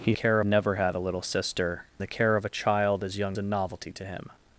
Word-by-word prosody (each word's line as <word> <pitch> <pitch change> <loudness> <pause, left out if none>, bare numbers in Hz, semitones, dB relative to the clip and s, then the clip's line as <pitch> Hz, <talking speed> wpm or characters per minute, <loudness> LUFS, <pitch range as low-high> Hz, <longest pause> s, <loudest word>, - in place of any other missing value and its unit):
He 115 - +3
care 110 0 +3
never 105 0 +3
had 95 -2 +1
a 90 - -3
little 90 0 -3
sister, 85 -1 -2 0.2
the 100 - -5
care 110 +1 +3
of 105 - 0
a - - -3
child 105 -1 +1
as 100 +1 -5
young 95 -2 -3
a - - -2
novelty 100 -2 -4
to - - -12
him. - - -11
100 Hz, 235 wpm, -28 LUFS, 95-105 Hz, 0.2 s, He